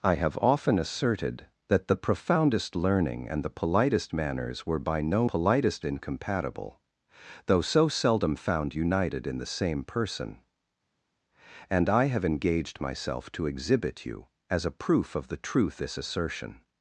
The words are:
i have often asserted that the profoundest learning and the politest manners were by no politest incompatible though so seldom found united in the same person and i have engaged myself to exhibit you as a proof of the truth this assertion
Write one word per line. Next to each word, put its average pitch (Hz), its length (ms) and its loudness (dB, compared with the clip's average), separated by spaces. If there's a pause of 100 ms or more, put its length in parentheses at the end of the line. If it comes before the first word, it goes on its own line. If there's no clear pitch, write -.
i 92 120 6
have 80 260 0
often 127 380 4
asserted 80 640 -2 (220)
that 95 200 2
the - 80 4
profoundest 127 800 2
learning 82 540 2
and 73 160 -2
the 76 100 -6
politest 104 580 2
manners 65 520 -4
were 82 140 -2
by 80 220 0
no 101 280 2
politest 104 580 2
incompatible 69 1000 -6 (640)
though 92 160 4
so 156 260 4
seldom 104 480 2
found 76 380 -2
united 80 540 0
in 64 100 -4
the 62 80 -6
same 78 380 -2
person 67 560 -6 (1300)
and 90 200 4
i 117 160 4
have 123 180 -2
engaged 82 560 0
myself 65 540 -6
to 85 120 -4
exhibit 73 600 -2
you 55 220 -10 (220)
as 85 160 0
a 82 60 0
proof - 440 0
of 71 120 -4
the 73 100 -6
truth - 440 -2
this - 180 -6
assertion 67 640 -6 (200)